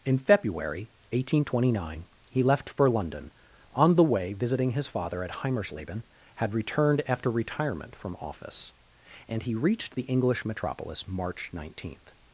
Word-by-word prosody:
In 130 -1 +3
February, 130 - +2 0.2
eighteen 135 +5 +2
twenty 125 -3 +2
nine, 80 -2 -8 0.2
he 130 - +1
left 135 +1 +3
for 140 -1 +5
London, 85 - -3 0.4
on 155 +6 +7
the 170 -2 +7
way 95 +1 0
visiting 130 +4 0
his 145 +2 -1
father 90 -4 -4
at 90 -2 -7
Heimersleben, 105 - -4 0.3
had 115 -1 -2
returned 150 +6 +2
after 125 0 0
retirement 120 +5 -3
from - - -9
office; - - -6 0.5
and 115 0 -4
he 120 - -3
reached 170 - 0
the 125 - -2
English 130 -3 +1
metropolis 110 0 -5
March 90 -1 -6
nineteenth. 80 -2 -12
125 Hz, 150 wpm, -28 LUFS, 100-135 Hz, 0.5 s, on